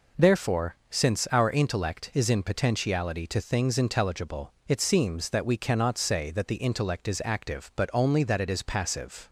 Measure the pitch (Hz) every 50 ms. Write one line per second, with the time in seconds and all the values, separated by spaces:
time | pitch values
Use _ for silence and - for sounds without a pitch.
0 | _ _ _ - 156 185 196 - - 113 92 82 85 87 - _ _ _ - -
1 | - 131 107 - - - - 123 117 110 - 147 147 - - 104 87 80 82 -
2 | - - - 147 120 107 120 104 92 - 104 - - 123 110 - - 107 92 87
3 | 90 87 80 85 82 - - 110 - - - 120 127 131 117 135 127 117 - 123
4 | 104 95 87 - 87 76 - 73 71 - _ _ _ - 143 - - - 208 185
5 | 131 92 82 82 85 - - 107 85 117 123 - - - 120 113 117 123 120 -
6 | - - 110 82 76 76 82 104 98 - 113 98 127 127 113 - 110 92 87 -
7 | _ 110 95 - - 113 110 104 - - 71 67 - - _ - 98 - - 120
8 | 127 139 143 151 147 113 107 95 98 87 95 - - - - 104 90 - - 76
9 | 64 62 - - - -